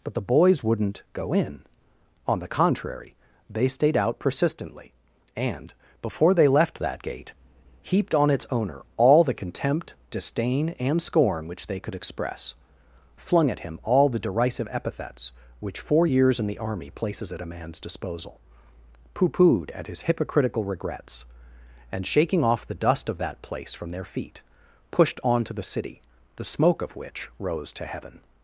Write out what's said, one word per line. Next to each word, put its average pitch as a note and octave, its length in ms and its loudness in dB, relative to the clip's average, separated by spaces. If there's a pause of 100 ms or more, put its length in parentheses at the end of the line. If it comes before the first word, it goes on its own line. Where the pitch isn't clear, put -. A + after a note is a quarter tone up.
But A2 100 -6
the A2 80 -2
boys D3 420 4
wouldn't G#2+ 400 0 (100)
"go F2 180 -4
in." G2+ 320 -2 (640)
On G#2 120 2
the F2 80 -10
contrary, D2 680 -2 (340)
they A2 180 0
stayed D3+ 300 2
out G#2+ 220 0
persistently, - 720 -2 (420)
and, G#2 380 -6 (280)
before D#3+ 320 2
they E3 140 6
left C#3+ 320 2
that C#2+ 260 -6
gate, C2 300 -10 (500)
heaped G3 320 0
on D3 160 6
its C3+ 200 0
owner G2 320 -2 (140)
all C#3+ 280 8
the C3 100 0
contempt, C#3 600 -4 (160)
disdain, B2+ 680 0
and D3 240 0
scorn F2 440 2
which F2 200 -10
they F#2+ 140 -6
could F2+ 140 -8
express; - 600 -6 (600)
flung D#3+ 340 2
at F2 100 -6
him D#2+ 220 -10
all C3+ 260 4
the A#2 100 -2
derisive A2 520 -2
epithets - 600 -6 (260)
which G2+ 220 -8
four E3 260 2
years C3 340 4
in A2 60 0
the G2+ 140 -4
army G#2 320 -6
places G#2 420 -4
at E2+ 80 -8
a F2 100 -8
man's E2 280 -8
disposal; - 600 -8 (760)
pooh F3+ 140 2
poohed B2+ 420 4
at - 160 -10
his G#2+ 140 -4
hypocritical C3+ 600 0
regrets; F2+ 640 -8 (680)
and F#2+ 140 -4
shaking E3 380 2
off A#2 240 2
the G2 80 -8
dust A#2 340 0
of F#2 80 -4
that E2 240 -6
place - 320 -8
from E2+ 160 -8
their F2+ 160 -6
feet, - 380 -10 (480)
pushed - 320 2
on A#2+ 220 2
to - 80 -8
the G2+ 100 -4
city, - 400 -2 (320)
the A2 100 -8
smoke E3 360 2
of - 160 -8
which - 320 -12 (100)
rose E2 320 -4
to - 160 -10
heaven. - 340 -12 (240)